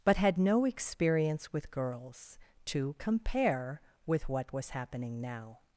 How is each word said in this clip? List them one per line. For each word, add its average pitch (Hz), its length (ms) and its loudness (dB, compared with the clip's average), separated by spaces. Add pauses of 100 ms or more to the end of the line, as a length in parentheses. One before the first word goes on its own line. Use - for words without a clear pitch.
But 196 140 6
had 190 220 4
no 208 260 4
experience 160 880 0
with - 180 -6
girls 127 680 -8 (280)
to 143 320 -2
compare 214 800 0 (260)
with 160 220 0
what 131 240 -4
was 135 180 -6
happening 123 500 -6
now. 117 380 -10 (200)